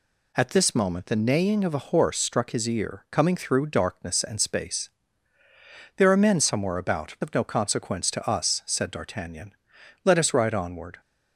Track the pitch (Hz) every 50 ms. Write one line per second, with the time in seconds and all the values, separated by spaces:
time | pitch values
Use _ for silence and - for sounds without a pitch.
0 | _ _ _ _ _ _ _ - 127 - - 196 180 - - 131 104 92 87 90
1 | - - 120 107 110 120 135 160 185 202 214 214 190 175 151 135 - - - 165
2 | 120 80 - - - - - 123 117 - - 123 107 117 117 113 92 82 - 101
3 | _ _ - 156 147 175 185 - - - 135 131 147 151 - 117 92 90 - _
4 | - 90 - - - - 107 104 - - - 98 82 87 - - - - _ _
5 | _ _ _ _ _ _ _ _ _ _ _ _ - - - - - - _ -
6 | 202 190 190 196 208 214 202 151 - - - 110 98 95 87 90 90 - 98 80
7 | 78 - - _ 170 - - 131 107 - - 123 104 - - 120 - - 104 90
8 | - - - - - - 110 92 - - - - _ - - - 98 87 - 85
9 | 80 - - 104 87 85 82 78 - 104 _ _ _ _ _ - - - _ _
10 | _ 196 180 165 151 - - 127 113 113 110 101 87 87 90 82 82 87 - -
11 | _ _ _ _ _ _ _